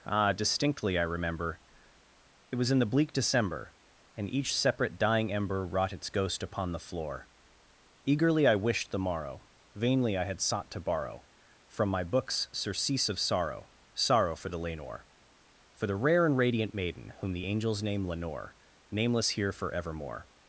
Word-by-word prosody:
Ah, 105 0 +3
distinctly 105 0 +1
I 85 - +3
remember 85 -1 -3 0.9
it - - -3
was 125 +1 +2
in 135 - +5
the 125 - +5
bleak 145 +8 +2
December, 120 -8 +1 0.4
And 100 -2 -4
each 135 0 0
separate 85 - +2
dying 110 +1 +3
ember 100 -2 -2
wrought 95 +2 0
its 95 - -7
ghost 95 -3 -1
upon 95 -3 -4
the 85 0 -8
floor. 80 -4 -7 0.8
Eagerly 155 +1 +4
I - - +8
wished 110 +1 0
the 95 -1 -2
morrow; 80 -4 -5 0.3
vainly 120 -2 +2
I 90 - +1
had 95 -2 -6
sought - - 0
to - - -7
borrow - - -4 0.4
From 105 - -1
my 95 -1 0
books 115 +9 0
surcease 135 -4 +1
of 100 - -3
sorrow - - 0 0.3
sorrow - - +4
for 95 - -8
the 85 -2 -6
Lenore 80 -2 -8 0.7
For - - -4
the 100 -2 -1
rare 165 - +5
and 145 -4 +4
radiant 120 -5 +2
maiden 90 -5 -5
whom 95 -2 -4
the 90 +1 -5
angels 110 +2 -1
name 100 -3 -2
Lenore 85 -2 -7 0.3
Nameless 115 +1 +2
here 100 -3 0
for 95 -2 -6
evermore. 80 -6 -7
100 Hz, 165 wpm, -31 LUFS, 90-120 Hz, 0.9 s, I